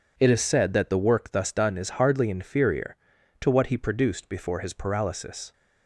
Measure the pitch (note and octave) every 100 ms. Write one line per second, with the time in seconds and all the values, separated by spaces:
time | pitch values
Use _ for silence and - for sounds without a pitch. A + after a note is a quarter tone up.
0 | _ _ C3 A#2 - C#3+ F#2+ G#2 F#2+ F#2+
1 | G#2 A#2 - G2+ F#2+ - G#2+ F2+ F#2 -
2 | C3 C3+ A2+ F#2 - C#3 B2+ C#2+ - -
3 | _ _ _ _ - B2+ C3 A#2+ - G#2+
4 | C3 F2+ _ - - F2 F#2 - G2 G#2
5 | G2+ - - - - _ _ _